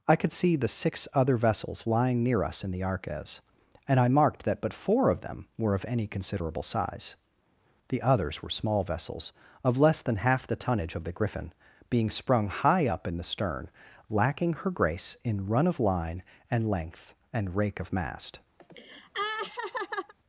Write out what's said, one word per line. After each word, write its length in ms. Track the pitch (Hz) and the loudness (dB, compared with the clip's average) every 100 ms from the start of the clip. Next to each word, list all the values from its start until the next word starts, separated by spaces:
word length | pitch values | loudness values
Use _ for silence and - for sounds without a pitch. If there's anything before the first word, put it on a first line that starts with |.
| - | 4
I 80 | |
could 180 | 160 165 | 4 4
see 220 | - 180 | 2 2
the 120 | 160 127 | 4 2
six 400 | - 165 - - | 2 0 0 0
other 240 | 143 131 120 | 2 2 4
vessels 480 | 117 107 - - | 4 4 0 -4
lying 380 | 113 113 127 123 | 0 2 2 2
near 200 | 117 117 | 2 2
us 200 | 71 - | 0 -2
in 80 | 98 | -4
the 120 | 90 | -2
Arques, 560 | 92 92 - 73 - - _ _ _ - - | -2 -4 -4 -6 -6 -6 _ _ _ -16 0
and 120 | 127 | 4
I 80 | 123 | 6
marked 380 | 139 139 - | 6 4 2
that 160 | - - | -2 -2
but 120 | 107 | -4
four 360 | - - 233 196 | -4 0 2 2
of 120 | 87 | 0
them 260 | - - - - | -4 -12 -14 -4
were 180 | 107 | 0
of 100 | 98 | 0
any 220 | - 120 104 | 0 -4 -2
considerable 560 | 101 92 98 82 - | -4 -4 -2 -4 -4
size; 520 | - 104 - - - - _ _ _ _ _ _ _ | -4 -2 -4 -4 -8 -10 _ _ _ _ _ _ _
the 120 | 123 | -2
others 400 | 113 123 76 - | 2 2 2 -6
were 80 | 82 | -6
small 340 | - 110 107 | -4 0 0
vessels 480 | 92 78 - - - _ - - | 0 -4 -4 -4 -6 _ -20 -2
of 160 | 131 123 | 0 4
less 220 | 151 156 | 4 4
than 140 | - 107 | -2 0
half 300 | 127 131 - | 2 0 -2
the 80 | |
tonnage 400 | 110 - 117 82 | -4 0 0 -2
of 80 | - | -6
the 80 | 82 | -8
Griffin, 420 | 85 107 80 80 _ - _ - | -4 -4 -4 -10 _ -20 _ -2
being 180 | 123 110 | 0 2
sprung 380 | - - 123 104 | 0 2 2 2
high 400 | - 139 185 135 | 2 2 4 2
up 180 | 82 | -2
in 120 | - 85 | -4 -4
the 60 | |
stern, 460 | 87 - 98 67 - - - - _ | -4 -2 -2 -4 -10 -18 -20 -20 _
lacking 440 | 107 120 - 170 | 2 2 2 -2
her 180 | 156 190 | -2 -4
grace 460 | 180 87 90 - - | 0 0 2 -2 -2
in 220 | 120 104 | -4 -2
run 220 | 98 117 175 | 0 2 2
of 120 | 165 | 2
line 440 | 107 90 82 85 - - _ | 0 2 -2 -8 -12 -20 _
and 180 | 123 110 | -2 0
length 460 | 95 78 - - - _ | -2 -4 -12 -20 -20 _
and 240 | 120 95 | -6 -2
rake 240 | 92 104 - | 0 0 -2
of 140 | 90 | -4
mast. 460 | 98 71 - - - _ _ - - - - - - 415 427 415 - 440 494 381 415 - - | -4 -4 -6 -8 -8 _ _ -20 -20 -18 -20 -12 -6 -4 -4 -6 -8 -8 -8 -6 -6 -8 -18